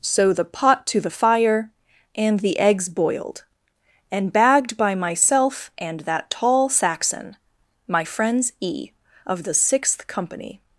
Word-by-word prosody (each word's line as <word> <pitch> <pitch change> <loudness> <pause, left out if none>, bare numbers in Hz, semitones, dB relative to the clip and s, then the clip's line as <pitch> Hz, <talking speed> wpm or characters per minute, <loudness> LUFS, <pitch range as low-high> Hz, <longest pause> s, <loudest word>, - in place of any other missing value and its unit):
So 195 -2 +2
the 175 -2 -2
pot 265 +7 +2
to 210 - +1
the 185 - -5
fire, 225 +2 +2 0.5
and 215 -1 0
the 200 -2 -2
eggs 200 -3 +2
boiled, 480 - -4 0.7
and 195 0 -4
bagged 245 +2 +4
by 210 -3 0
myself 190 +10 +2
and 160 -1 -9
that 160 +1 -5
tall 260 +3 +1
Saxon, 280 +3 0 0.5
my 170 -3 0
friends 235 +8 -1
E., 185 -2 -7 0.3
of 185 -3 -5
the - - -6
Sixth 270 - +2
Company. 205 +4 -10
215 Hz, 140 wpm, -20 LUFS, 185-255 Hz, 0.7 s, bagged